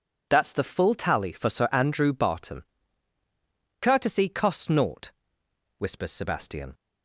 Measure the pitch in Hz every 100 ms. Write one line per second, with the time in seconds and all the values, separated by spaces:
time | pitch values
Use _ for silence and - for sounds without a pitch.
0 | _ _ _ 143 143 - 135 - 185 233
1 | - 127 95 - 113 - 117 135 139 147
2 | 147 135 104 82 - 65 - _ _ _
3 | _ _ _ _ _ _ _ _ 233 269
4 | 226 - 190 - 208 - - 151 104 64
5 | - _ _ _ _ _ _ _ 98 -
6 | 87 - 82 80 - 78 69 73 _ _